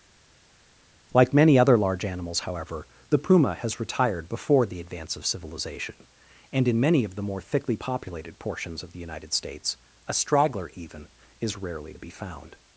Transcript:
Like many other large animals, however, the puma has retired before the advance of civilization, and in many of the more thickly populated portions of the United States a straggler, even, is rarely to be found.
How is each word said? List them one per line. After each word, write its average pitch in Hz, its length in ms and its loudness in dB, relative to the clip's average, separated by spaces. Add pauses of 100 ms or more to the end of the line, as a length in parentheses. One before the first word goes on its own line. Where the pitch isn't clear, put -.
(1120)
Like 127 200 6
many 147 260 8
other 127 180 8
large 95 280 2
animals, 90 360 -4
however, 82 460 -8 (220)
the 143 100 4
puma 139 360 4
has - 260 -6
retired 101 480 -2
before 135 360 4
the 95 140 -6
advance 80 380 -10
of 73 100 -8
civilization, 80 720 -8 (560)
and 131 160 2
in 113 100 2
many 139 240 4
of 95 140 -6
the 101 60 -6
more 98 180 -4
thickly - 340 -2
populated 87 640 -8
portions 85 460 -8
of 85 80 -18
the 87 80 -12
United 80 320 -10
States - 440 -6 (300)
a - 60 -6
straggler, 131 640 0
even, 78 340 -14 (320)
is 107 180 -4
rarely 80 360 -8
to - 60 -16
be 87 120 -14
found. 82 480 -12 (180)